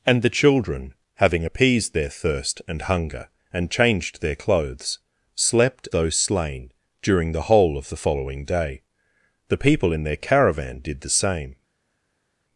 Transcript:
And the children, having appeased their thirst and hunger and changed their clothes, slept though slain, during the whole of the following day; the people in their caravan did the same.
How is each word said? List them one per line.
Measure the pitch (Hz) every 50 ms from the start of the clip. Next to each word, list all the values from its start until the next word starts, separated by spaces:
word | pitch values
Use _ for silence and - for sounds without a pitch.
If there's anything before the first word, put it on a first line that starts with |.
| _
And | - 123 123 110
the | 120
children, | - - - 143 139 135 104 87 71 65 65 67 _ _ _ _ _
having | - 101 92 85 82 82
appeased | 82 _ - 135 131 123 113 98 - -
their | 85 73 69
thirst | - - - 82 73 69 - - - - -
and | - 85 76 -
hunger | - 95 87 82 76 65 62 - _ _ _ _ _
and | - - 87 85
changed | - - 120 120 107 90 82 - - -
their | - 78 73
clothes, | - - - 101 85 76 67 65 67 - - - _ _ _ _ _ _ _ _
slept | - - - - 117 120 135 - _ - -
though | - 85 82 82
slain, | - - - - 107 90 82 76 69 64 64 64 _ _ _ _ _ _ -
during | 107 98 87 80 80 80
the | 80 76
whole | - 113 107 95 82 71
of | 69 67 -
the | -
following | - - 90 76 71 65 67 67 69 73
day; | - 92 87 80 73 65 - _ _ _ _ _ _ _ _ _ _ _ _ _ _
the | 104
people | - - 139 156 147 - 87
in | 80 78 76
their | 76 76
caravan | - - - 135 139 139 - 78 76 69 64 62 67
did | 69 76 71 67
the | - 73
same. | - - - 98 92 82 71 65 65 _ _ _ _ _ _ _ _ _ _ _ _ _ _ _ _ _ _ _ _